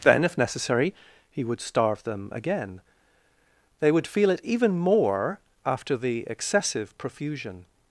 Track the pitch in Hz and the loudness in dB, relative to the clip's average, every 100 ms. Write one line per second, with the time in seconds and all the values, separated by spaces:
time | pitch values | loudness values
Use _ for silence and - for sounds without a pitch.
0 | 139 123 170 - 120 123 - 120 160 - | 6 6 2 0 -2 -2 -2 0 0 -4
1 | - _ _ - 117 117 - 127 110 104 | -20 _ _ -8 -6 -6 -2 2 2 0
2 | - 104 98 110 131 196 101 90 _ _ | -6 -10 -10 -8 -6 -6 -6 -12 _ _
3 | _ _ _ _ _ _ _ _ 151 160 | _ _ _ _ _ _ _ _ 2 2
4 | - 208 202 180 - 233 233 175 180 214 | 0 2 2 2 -2 0 0 2 2 4
5 | 117 98 123 196 _ _ 139 135 - 131 | 4 0 -2 -6 _ _ -2 -2 -2 -2
6 | 123 117 - 113 - 202 - 123 104 - | -2 -4 -6 -8 0 0 0 -4 -8 -10
7 | 135 - 147 143 113 92 90 _ _ | -12 -8 -8 -8 -10 -14 -18 _ _